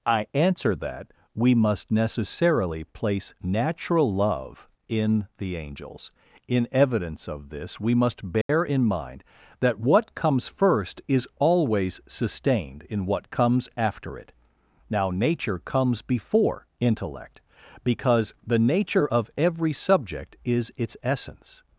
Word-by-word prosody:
I 115 Hz, -2 st, +2 dB
answer 175 Hz, +6 st, +2 dB
that, -, -, -9 dB, 0.2 s
We 125 Hz, +3 st, +4 dB
must 105 Hz, -3 st, +1 dB
necessarily 110 Hz, -, +1 dB
place 100 Hz, +2 st, -4 dB
natural 135 Hz, -, +1 dB
love 100 Hz, -8 st, -2 dB, 0.2 s
in 110 Hz, -2 st, +1 dB
the 95 Hz, -3 st, -5 dB
angels. 75 Hz, -3 st, -12 dB, 0.3 s
In 120 Hz, -1 st, +1 dB
evidence 115 Hz, -, +1 dB
of 75 Hz, -1 st, -9 dB
this -, -, -10 dB
we 115 Hz, +3 st, +2 dB
must 120 Hz, -6 st, +1 dB
bear 145 Hz, -, +2 dB
in 140 Hz, -6 st, +1 dB
mind 80 Hz, -, -3 dB, 0.3 s
that 120 Hz, -4 st, +1 dB
what 180 Hz, -, +4 dB
comes 140 Hz, -6 st, +1 dB
first 195 Hz, -3 st, +1 dB
is 130 Hz, -2 st, +2 dB
always 140 Hz, -, +2 dB
sustained 70 Hz, +3 st, -2 dB
in 100 Hz, -4 st, -3 dB
what 100 Hz, -, -2 dB
comes 125 Hz, 0 st, +2 dB
after 110 Hz, -3 st, -3 dB
it. -, -, -16 dB, 0.6 s
Now 100 Hz, -3 st, 0 dB
nature 105 Hz, -, 0 dB
comes 125 Hz, -2 st, 0 dB
before 130 Hz, -, 0 dB
intellect, 105 Hz, -, -2 dB, 0.4 s
because 120 Hz, -3 st, +2 dB
the 115 Hz, -1 st, +3 dB
nature 170 Hz, -, +3 dB
of 120 Hz, -4 st, 0 dB
every 165 Hz, 0 st, +1 dB
subject 135 Hz, -, 0 dB
is 120 Hz, -1 st, 0 dB
its 115 Hz, -2 st, -5 dB
essence. 140 Hz, -, -5 dB
115 Hz, 130 wpm, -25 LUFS, 100-135 Hz, 0.6 s, We